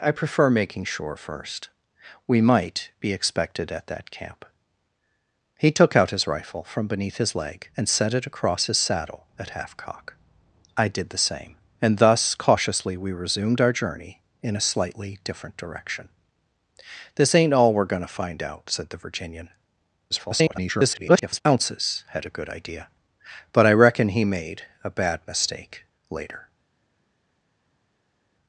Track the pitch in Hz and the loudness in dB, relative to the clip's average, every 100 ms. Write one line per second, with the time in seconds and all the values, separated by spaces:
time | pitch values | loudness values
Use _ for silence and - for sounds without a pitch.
0 | 151 151 156 - 139 113 95 - 92 - | -2 -2 -2 2 4 4 0 -6 -8 -8
1 | 76 71 - 73 - - - _ _ _ | -8 -10 -10 -10 -10 -14 -14 _ _ _
2 | - - - 120 113 117 90 - - _ | -20 -14 0 4 6 4 2 -8 -12 _
3 | 107 95 - - 85 - 80 80 - 80 | -6 -2 -4 -2 -4 -4 -8 -8 -8 -12
4 | - - 85 - - _ _ _ _ _ | -12 -16 -16 -16 -20 _ _ _ _ _
5 | _ _ _ _ _ _ 151 - - 120 | _ _ _ _ _ _ 0 6 6 6
6 | 92 98 - 76 - 87 - - 104 101 | 2 0 -2 -4 -6 -14 -8 -6 -4 -4
7 | 98 - 113 87 76 - - - 104 - | -4 -2 -2 -2 -8 -10 -12 -4 -2 0
8 | 107 127 - - 98 87 - 113 - 87 | 0 -2 -6 -2 -2 0 -2 -2 0 -2
9 | 76 - _ - - - - - - - | -4 -12 _ -14 -12 -10 -12 -14 -14 -14
10 | - - _ _ _ _ _ - 107 98 | -16 -20 _ _ _ _ _ 0 0 0
11 | 90 95 - 73 - - _ _ 113 104 | -6 -2 -4 -4 -14 -20 _ _ 2 6
12 | 110 113 - - - 107 - - 98 92 | 6 6 0 0 4 4 2 -4 -6 -6
13 | 95 90 87 104 104 123 123 120 95 - | -6 -6 -6 -2 0 2 2 0 -4 -6
14 | 90 - _ _ 123 104 - 110 92 - | -14 -20 _ _ -6 -4 -2 -2 -4 -6
15 | 101 98 - - - - 87 76 - - | -12 -10 -12 -12 -14 -14 -12 -12 -12 -12
16 | 87 _ _ _ _ _ _ _ - - | -14 _ _ _ _ _ _ _ -20 -20
17 | - - 139 165 160 139 117 107 92 95 | -10 2 4 6 6 6 6 6 0 -2
18 | 87 - 90 78 73 76 - - 82 - | -4 -6 -8 -6 -10 -10 -8 -8 -8 -12
19 | 82 - 87 82 82 _ _ _ _ _ | -12 -12 -12 -14 -18 _ _ _ _ _
20 | _ - - - 160 - 90 - 131 - | _ -8 -4 0 0 0 -4 2 0 0
21 | 80 175 - - 151 127 - - - - | 2 2 2 -2 2 2 0 -4 -6 -6
22 | - 78 85 - 78 80 82 82 - _ | -8 -8 -8 -10 -10 -10 -12 -12 -14 _
23 | _ _ - - _ - 110 107 120 - | _ _ -20 -20 _ 6 6 10 8 6
24 | 107 101 104 92 80 82 - _ 101 95 | 0 2 0 -2 -6 -12 -16 _ -8 -2
25 | 90 82 - 78 - - 80 - _ _ | -2 -2 -6 -4 -4 -6 -14 -20 _ _
26 | _ 78 76 - - _ _ _ _ _ | _ -10 -10 -16 -20 _ _ _ _ _
27 | _ _ _ _ _ _ _ _ _ _ | _ _ _ _ _ _ _ _ _ _
28 | _ _ _ _ | _ _ _ _